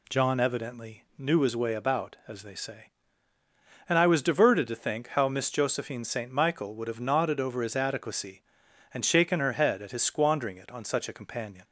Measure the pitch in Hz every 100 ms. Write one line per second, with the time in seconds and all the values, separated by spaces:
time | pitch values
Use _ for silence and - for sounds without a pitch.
0 | - 135 131 131 123 120 113 120 113 107
1 | _ - 135 160 135 117 120 110 117 127
2 | 92 - - 104 104 95 - 107 - _
3 | _ _ _ _ _ _ _ - - 170
4 | 175 165 151 147 233 208 113 113 127 110
5 | 120 - 135 135 131 - 143 - - 127
6 | 117 131 123 131 165 165 101 107 113 110
7 | 123 147 165 139 131 123 117 135 135 131
8 | 113 - 98 98 _ _ _ _ _ 127
9 | 110 165 170 170 139 113 143 98 101 120
10 | - - 151 156 117 92 95 123 107 123
11 | - - 104 123 107 92 -